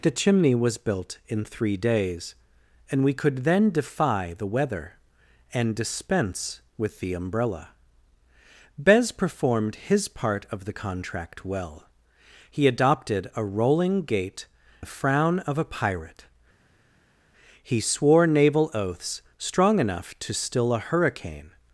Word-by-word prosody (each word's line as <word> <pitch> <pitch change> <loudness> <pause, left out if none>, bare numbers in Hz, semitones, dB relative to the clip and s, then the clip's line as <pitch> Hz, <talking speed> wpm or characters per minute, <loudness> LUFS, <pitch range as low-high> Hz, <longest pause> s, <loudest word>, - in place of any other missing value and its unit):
The 165 - +3
chimney 155 0 +4
was 120 -1 0
built 95 -6 -5
in 110 -2 -4
three 105 -4 -3
days, 90 -5 -1 0.6
and 135 -1 +1
we 140 +1 +4
could 135 -2 -1
then 195 +8 +5
defy 145 - -1
the 100 +3 -6
weather, 105 - -3 0.6
and 115 -2 0
dispense 115 - -3
with 105 +4 -5
the 90 -1 -4
umbrella. 100 +5 -4 1.1
Bez 220 +10 +7
performed 115 - -1
his 200 +1 +1
part 105 -4 -4
of 100 -4 -9
the 105 - -7
contract 90 -3 -9
well. 90 -5 -7 0.7
He 145 - 0
adopted 130 - +2
a 110 - -3
rolling 145 - +2
gait 100 - -4 0.3
the - - -15
frown 155 +6 +1
of 145 -4 -5
a 160 - +1
pirate; 90 - -5 1.3
he 115 - -2
swore 150 +9 +6
naval 155 0 +5
oaths 95 -5 -5
strong 195 - +3
enough 90 - -3
to - - -6
still 120 -1 0
a 115 - +1
hurricane. 100 - -2
120 Hz, 130 wpm, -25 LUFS, 95-150 Hz, 1.3 s, Bez